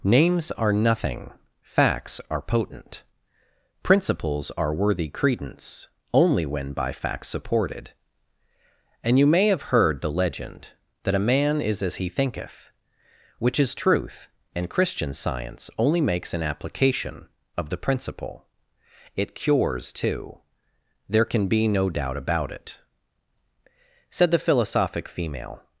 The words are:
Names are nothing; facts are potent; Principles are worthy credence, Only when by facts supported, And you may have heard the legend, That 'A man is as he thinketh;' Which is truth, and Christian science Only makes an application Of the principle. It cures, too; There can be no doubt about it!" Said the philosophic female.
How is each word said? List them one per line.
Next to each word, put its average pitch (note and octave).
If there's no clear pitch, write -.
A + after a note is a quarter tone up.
Names D#3+
are G#2+
nothing; G#2+
facts -
are D2
potent; -
Principles D2+
are D#2
worthy F2
credence, -
Only C3+
when C#2+
by C2
facts -
supported, -
And B2
you C#3+
may E3+
have F#3+
heard E2+
the D#2+
legend, D2+
That F#2+
'A G2
man C#3+
is G2
as F2+
he F2+
thinketh;' -
Which B2
is C#3
truth, G2
and F2
Christian E2
science A#1+
Only D3+
makes F2+
an E2
application -
Of D#2
the F2
principle. -
It -
cures, E2+
too; C#2
There A2
can G2+
be A2
no G2
doubt C#2
about C#2+
it!" -
Said F3
the D#3+
philosophic A2
female. C2